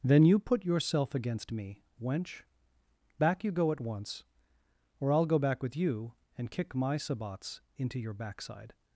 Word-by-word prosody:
"Then 145 +4 +9
you 195 +6 +9
put 230 -1 0
yourself 160 -5 +1
against 120 -5 -4
me, 100 -2 -8 0.2
wench? 145 +9 -3 0.8
Back 165 +7 +3
you 215 - 0
go 170 -3 +2
at 155 - -4
once, 105 -5 -7 0.8
or 140 +1 +1
I'll 160 +3 +5
go 160 0 +5
back 135 -3 0
with 130 -1 -4
you 115 -10 -2 0.2
and 120 -1 -6
kick 180 +6 -5
my 130 +3 0
sabots 110 -8 -6 0.2
into 130 -1 -3
your 110 -2 -6
backside." 105 -1 -11
135 Hz, 170 wpm, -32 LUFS, 115-160 Hz, 0.8 s, Then